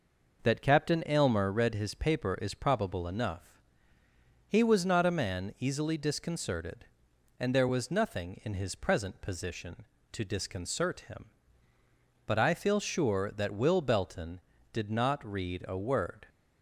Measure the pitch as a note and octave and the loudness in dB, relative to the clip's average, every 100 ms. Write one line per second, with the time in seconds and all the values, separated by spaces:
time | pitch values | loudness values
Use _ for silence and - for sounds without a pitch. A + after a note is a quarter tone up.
0 | _ _ _ _ A#2 A2 - D3 - E3 | _ _ _ _ 0 2 4 4 4 0
1 | - D3 C#3 G#2+ G2 G2+ A#2 G#2 G#2 - | 2 4 6 4 2 2 0 0 -6 -2
2 | D#3 D#3 G2 F2+ G2+ - C#3+ B2 G2 F#2 | 0 0 0 -2 -4 -4 0 0 0 -2
3 | E2+ G2+ A2+ E2+ - - _ _ _ _ | -4 -2 -4 -4 -14 -20 _ _ _ _
4 | _ _ _ _ _ G#3 A#3 G#3 F#3 F3 | _ _ _ _ _ 2 6 4 4 4
5 | F3 E3+ G#2+ F#2 F#2+ - B2+ C#3 D#3 D#3+ | 4 2 0 -2 -6 -4 -2 0 -2 0
6 | D3 - - E3 - F2 E2+ - - _ | -2 -4 -6 -6 -4 -4 -6 -12 -20 _
7 | _ _ _ _ B2+ C3 B2+ B2+ - F#3 | _ _ _ _ 0 2 4 0 0 -2
8 | A3 G2 F2 G2+ A2 F#2+ G2 - - F3+ | 0 -4 -8 -8 -6 -4 -4 -4 0 0
9 | F#2+ - - F2+ F2+ - F2+ F2 - _ | -2 -8 -8 -6 -6 -8 -12 -14 -18 _
10 | _ - G#2 G2+ - F#2+ E2+ - F3 - | _ -8 -4 -4 -4 -8 -8 -4 -4 -4
11 | - - - _ _ _ _ _ _ _ | -14 -16 -16 _ _ _ _ _ _ _
12 | _ _ - G#2+ C3 E3+ G3 G#3 - - | _ _ -2 2 4 2 0 0 0 0
13 | C3 G2 G2+ G#2+ G2+ G2+ C#3 F#3 C3 G#2+ | 2 2 0 -2 -4 0 2 2 2 0
14 | F2+ - E2 F2 _ _ _ A#2 G#2 A2+ | 0 -6 -10 -10 _ _ _ -6 -2 0
15 | B2+ C#3+ G#2+ G2+ F2+ F2+ - F#2+ G#2+ C3 | 0 -2 -4 -4 -4 -4 -6 -6 0 0
16 | F2 - - _ _ _ | 0 -8 -20 _ _ _